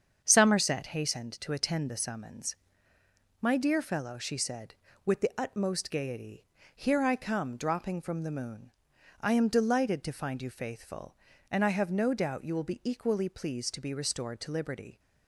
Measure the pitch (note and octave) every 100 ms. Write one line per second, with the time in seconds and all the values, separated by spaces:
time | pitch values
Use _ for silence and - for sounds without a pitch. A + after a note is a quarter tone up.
0 | _ _ - A3+ G#3+ G#3 - B2+ - D#3+
1 | D3+ B2 A#2 - - C#3+ - D#3+ C#3 A#2
2 | - A2+ A2 A#2 - - _ _ _ _
3 | _ _ _ _ A3+ C4 C#4+ D#4 - D#3+
4 | B2 A#2+ - C#3 - A#2+ A2 - _ -
5 | - G3 - - C4 G#3 F#3+ F#3 - D#3
6 | C#3 A#2 A2 G#2+ _ _ - - B3+ C#4+
7 | C4 B3+ - G#3+ C3+ A#2+ D3+ F3 - F3+
8 | E3+ E3 D#3+ D3 A#2+ G#2+ - _ _ _
9 | - - - A#3 A#3 A#3 A3 B3+ B3+ E3
10 | D#3 - C#3+ C3 B2+ - A#2 A#2 - -
11 | - _ _ - _ G3 G#3 F#3+ F#3 F#3+
12 | A#3 B3 D#3+ C3 D3+ E3 D#3 B3 A#3+ A#3+
13 | A#3 G#3 F#3+ - E3 B2 - - C#3 C#3
14 | D3 - A#2+ A#2 - D#3 D3+ C3 - -
15 | _ _